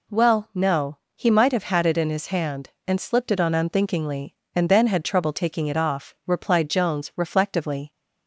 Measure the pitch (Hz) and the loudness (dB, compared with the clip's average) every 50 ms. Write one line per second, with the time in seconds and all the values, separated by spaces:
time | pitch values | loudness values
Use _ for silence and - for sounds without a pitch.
0 | _ _ 208 214 233 240 226 214 208 _ _ 180 190 196 180 156 143 139 151 _ | _ _ 0 2 2 4 2 2 -2 _ _ -2 0 2 2 0 -2 -4 -8 _
1 | _ _ _ _ - 233 214 208 240 269 262 214 - - 196 175 170 165 156 165 | _ _ _ _ 2 4 4 4 4 4 2 -2 -2 -2 -2 0 2 2 2 2
2 | 160 156 151 151 - - 190 180 165 151 139 139 139 - _ _ _ - 185 185 | 0 0 -2 -4 -4 -4 -4 -2 -2 -4 -6 -8 -10 -14 _ _ _ -2 -2 -2
3 | - - - 247 240 - 196 185 175 165 165 165 165 165 - 190 202 196 - 165 | -2 0 0 -2 0 0 0 0 2 0 2 0 0 0 0 0 0 0 -2 -4
4 | 156 151 143 139 139 160 _ _ _ _ _ 175 175 170 190 214 233 233 202 170 | -2 -4 -4 -6 -8 -10 _ _ _ _ _ 0 2 4 4 4 4 2 0 -2
5 | 160 - - 185 170 156 147 - 180 160 - 170 151 147 147 160 160 156 139 139 | -2 0 -2 0 0 -2 -2 -2 -4 -4 -2 -2 -4 -2 0 0 0 -2 -2 -4
6 | - - _ _ _ - 180 170 - - 185 170 160 147 - 185 180 170 151 147 | -8 -16 _ _ _ -4 -4 -2 0 0 2 2 2 0 0 0 0 0 -2 -4
7 | 147 - _ - 175 - - 190 196 - - 170 151 151 143 139 143 151 _ _ | -6 -8 _ -6 -6 0 0 0 0 2 -2 -4 -2 -2 -6 -6 -6 -12 _ _
8 | _ _ _ _ _ | _ _ _ _ _